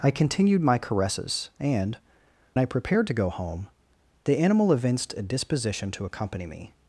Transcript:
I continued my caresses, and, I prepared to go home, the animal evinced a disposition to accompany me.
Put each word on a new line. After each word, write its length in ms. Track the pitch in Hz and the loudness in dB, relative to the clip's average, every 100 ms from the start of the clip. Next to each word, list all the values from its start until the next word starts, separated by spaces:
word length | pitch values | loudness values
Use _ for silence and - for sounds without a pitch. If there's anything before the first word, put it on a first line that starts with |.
I 60 | 139 | 2
continued 540 | - 151 - 196 196 | 2 0 4 4 4
my 160 | 147 120 | 4 2
caresses, 720 | - 101 98 - - - - _ | 0 0 0 -2 -6 -6 -8 _
and, 380 | 143 117 98 117 _ _ _ _ _ 127 | -2 0 -2 -6 _ _ _ _ _ -2
I 60 | |
prepared 420 | 127 127 - 208 214 | 0 -2 0 0 0
to 60 | |
go 140 | 110 92 | 0 -2
home, 400 | - 87 82 98 _ _ _ _ _ | -2 -6 -8 -12 _ _ _ _ _
the 140 | - 143 | 0 2
animal 340 | 175 214 208 | 4 4 4
evinced 400 | 131 123 123 - | 4 2 0 -4
a 80 | - | -8
disposition 680 | 98 131 - 147 110 98 98 | -4 -4 -2 -2 -2 -4 -6
to 140 | - 95 | -6 -8
accompany 400 | - 104 95 87 | -6 -6 -6 -10
me. 280 | 78 87 _ | -12 -16 _